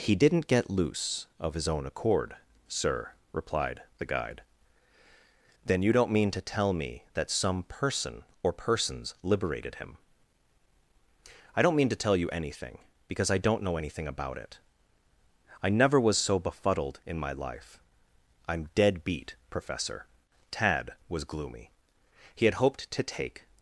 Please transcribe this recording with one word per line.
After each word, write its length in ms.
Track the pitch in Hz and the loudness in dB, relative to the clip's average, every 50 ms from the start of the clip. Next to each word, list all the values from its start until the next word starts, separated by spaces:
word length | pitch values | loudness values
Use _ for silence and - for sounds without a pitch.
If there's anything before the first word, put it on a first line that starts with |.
"He 140 | - - 104 | 4 2 4
didn't 320 | 87 143 151 143 127 117 | 6 6 6 6 4 2
get 240 | - 131 120 - - | 4 2 2 2 2
loose 560 | 98 95 85 65 - - - - - - - _ _ _ | 0 0 0 0 -2 -6 -6 -6 -6 -8 -10 _ _ _
of 140 | - 82 78 | -6 -4 -4
his 140 | 82 76 | -2 -2
own 180 | 82 78 76 67 | -2 -2 -2 -4
accord, 500 | 67 _ - - 113 101 76 60 - - - _ _ _ _ _ | -8 _ -2 0 2 2 2 0 -4 -12 -20 _ _ _ _ _
sir," 440 | _ - - - 78 65 60 57 - - _ _ _ | _ -8 -2 0 0 0 -2 -6 -10 -16 _ _ _
replied 520 | - 80 - - - 76 69 64 64 - - _ _ _ | -8 -8 -6 -2 -2 -2 -2 -2 -6 -10 -16 _ _ _
the 60 | 78 | -6
guide. 360 | - 67 62 58 57 - - - _ _ _ _ _ _ _ _ _ _ _ _ - - _ _ _ _ _ _ _ _ _ _ | -4 -4 -4 -4 -6 -10 -16 -20 _ _ _ _ _ _ _ _ _ _ _ _ -20 -20 _ _ _ _ _ _ _ _ _ _
"Then 200 | - 92 92 95 | 0 0 2 4
you 100 | 107 113 | 4 4
don't 160 | 123 120 - | 4 2 4
mean 220 | 107 107 104 101 | 2 2 2 2
to 100 | 92 95 | -2 -4
tell 320 | - - - 110 101 101 92 | -8 -6 -2 0 0 0 0
me 320 | 82 73 62 58 - _ _ _ | -2 -4 -6 -8 -14 _ _ _
that 160 | 82 73 - | -4 -4 -2
some 320 | - - - 98 92 92 | -2 0 0 0 -2 -2
person 640 | 87 _ - - 131 139 - - - - 57 57 - _ _ _ | -6 _ -6 -4 -4 -2 -2 -4 -6 -6 -8 -12 -18 _ _ _
or 100 | - 90 | -2 -2
persons 640 | - - - - 117 110 - - 67 60 58 - - _ | -2 0 -2 0 0 0 0 -4 -4 -8 -10 -12 -14 _
liberated 540 | - 90 104 98 95 85 69 57 60 - - | 0 0 2 2 2 -4 -4 -4 -6 -10 -10
him?" 240 | - - - - - _ _ _ _ _ _ _ _ _ _ _ _ _ _ _ _ _ _ _ _ _ _ _ _ _ - - - - - - | -10 -14 -14 -14 -20 _ _ _ _ _ _ _ _ _ _ _ _ _ _ _ _ _ _ _ _ _ _ _ _ _ -20 -20 -20 -20 -4 2
"I 60 | - | 4
don't 140 | 120 180 160 | 4 4 6
mean 140 | 151 139 120 | 4 4 2
to 60 | - | 2
tell 220 | - - 107 98 | 0 2 2 4
you 120 | 90 85 - | 4 2 -2
anything, 500 | - 85 78 71 - - - 60 - - - _ _ _ _ | -2 -4 -6 -6 -8 -10 -14 -14 -14 -18 -20 _ _ _ _
because 220 | _ - - 98 92 | _ -4 -2 0 2
I 80 | 98 | 0
don't 240 | 95 - 110 110 101 | 2 2 2 0 2
know 160 | 98 92 85 | 0 -2 -2
anything 320 | 80 76 76 - - 78 | -2 -4 -6 -8 -8 -8
about 300 | 73 67 - 69 67 64 | -6 -6 -6 -6 -6 -8
it. 220 | 60 52 _ - - _ _ _ _ _ _ _ _ _ _ _ _ _ _ _ _ _ _ - - | -10 -12 _ -20 -20 _ _ _ _ _ _ _ _ _ _ _ _ _ _ _ _ _ _ -10 -4
I 60 | - | 0
never 320 | 98 104 113 131 139 147 135 | 2 6 6 6 6 6 6
was 180 | 117 110 101 | 6 6 4
so 220 | - - - 98 92 | 4 2 2 0 2
befuddled 640 | 87 85 - - - 98 95 92 71 69 - - _ | 0 -4 -8 0 0 0 2 2 0 -4 -6 -10 _
in 160 | - 87 80 | -8 -6 -4
my 140 | 73 69 69 | -4 -4 -6
life. 480 | 67 69 64 60 58 - - - - _ _ _ _ _ _ _ _ _ _ _ _ _ | -6 -8 -8 -10 -12 -16 -20 -20 -20 _ _ _ _ _ _ _ _ _ _ _ _ _
I'm 220 | - 85 82 78 76 _ | -6 -4 -4 -6 -2 _
dead 320 | 107 104 104 98 82 - | 4 4 6 4 2 -4
beat, 300 | 92 87 65 - - - _ _ _ | -4 -4 -4 -6 -14 -18 _ _ _
Professor." 560 | - 90 - - 65 - - - 55 - - _ _ _ _ _ _ _ _ _ | -8 -8 -6 -6 -6 -6 -6 -8 -8 -12 -14 _ _ _ _ _ _ _ _ _
Tad 420 | - - 113 101 82 67 60 - - _ - | -4 0 2 2 2 0 -4 -8 -16 _ -10
was 160 | - 90 80 71 | -6 -6 -6 -4
gloomy. 480 | - - 76 73 65 58 57 55 _ _ _ _ _ _ _ _ _ _ _ - - _ | -6 -8 -8 -8 -8 -10 -14 -18 _ _ _ _ _ _ _ _ _ _ _ -20 -20 _
He 100 | - 113 | 4 4
had 160 | 107 98 95 | 4 4 6
hoped 300 | 127 139 - - - _ | 2 2 2 0 -14 _
to 100 | - - | -4 -4
take 460 | 123 - - - 67 - _ - - _ _ _ | -4 -4 -4 -6 -8 -8 _ -16 -20 _ _ _